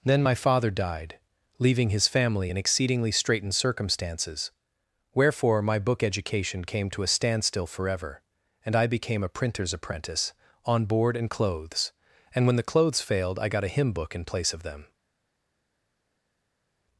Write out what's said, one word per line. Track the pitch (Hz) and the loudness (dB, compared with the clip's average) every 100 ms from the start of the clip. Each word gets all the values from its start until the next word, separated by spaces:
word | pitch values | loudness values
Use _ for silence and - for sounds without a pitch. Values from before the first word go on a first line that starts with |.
Then | 131 139 | 4 4
my | 135 | 4
father | 123 139 127 117 | 4 4 4 2
died, | 95 92 80 80 - _ _ _ _ | 0 -2 -4 -10 -16 _ _ _ _
leaving | 123 123 117 | 2 4 2
his | 104 - | 2 2
family | 131 120 104 90 | 2 2 0 0
in | 92 | -2
exceedingly | - - 131 123 113 | 0 2 2 2 0
straitened | - - 113 98 - | 0 0 0 0 0
circumstances; | 131 - 101 - 87 82 - 78 - _ _ _ _ _ _ | 0 -2 -2 -2 -4 -6 -8 -6 -10 _ _ _ _ _ _
wherefore | 131 143 - 123 107 | 2 2 4 2 2
my | 104 107 | 2 0
book | 101 123 | 0 0
education | 110 95 - 107 92 95 87 | 0 -2 -2 -2 -2 -6 -4
came | 107 98 | -2 -2
to | - | -2
a | 92 | -2
standstill | - 120 113 - 101 87 | 0 0 0 -2 -4 -6
forever, | - 95 95 80 - _ _ _ _ 117 | -4 -4 -4 -6 -14 _ _ _ _ 0
and | 113 | 2
I | 117 | 2
became | 117 - 107 | 0 -2 -2
a | 101 | -2
printer's | - 127 - 90 | -2 -2 -2 -4
apprentice, | 87 - 82 - 80 - _ _ _ - | -6 -6 -8 -6 -6 -6 _ _ _ 0
on | 117 | 0
board | 107 110 117 120 | 2 2 2 0
and | 113 | -4
clothes, | - 104 82 80 - - _ _ _ _ | 0 0 0 -6 -6 -6 _ _ _ _
and | 127 123 | 2 4
when | 120 | 4
the | - | 2
clothes | 160 160 - | 4 4 0
failed | - 101 92 95 | 0 0 0 -2
I | 110 | -2
got | 104 | 0
a | 98 | 0
hymn | 143 139 | 0 0
book | 87 78 87 | 0 -6 -8
in | |
place | 82 95 85 | -6 -4 -4
of | 80 | -6
them. | 78 73 73 _ _ _ _ _ _ _ _ _ _ _ _ _ _ _ _ _ _ _ _ | -10 -12 -18 _ _ _ _ _ _ _ _ _ _ _ _ _ _ _ _ _ _ _ _